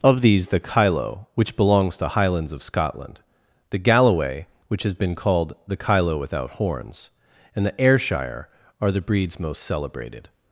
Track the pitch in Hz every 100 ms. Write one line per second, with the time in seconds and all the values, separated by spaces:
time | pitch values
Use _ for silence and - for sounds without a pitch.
0 | 135 127 117 101 90 92 - - 104 78
1 | 55 60 - - 110 - 101 101 95 -
2 | 78 - 95 87 76 71 - - 78 60
3 | 67 - _ _ _ _ _ 98 90 113
4 | 127 87 69 69 85 _ _ 104 107 90
5 | 92 85 104 90 80 - - 95 - 98
6 | 87 78 67 80 64 - 98 67 53 -
7 | - _ _ _ _ - 101 - 131 131
8 | - 80 64 58 - _ _ _ 101 95
9 | 87 101 92 - 82 73 - 80 71 65
10 | 58 58 - _ _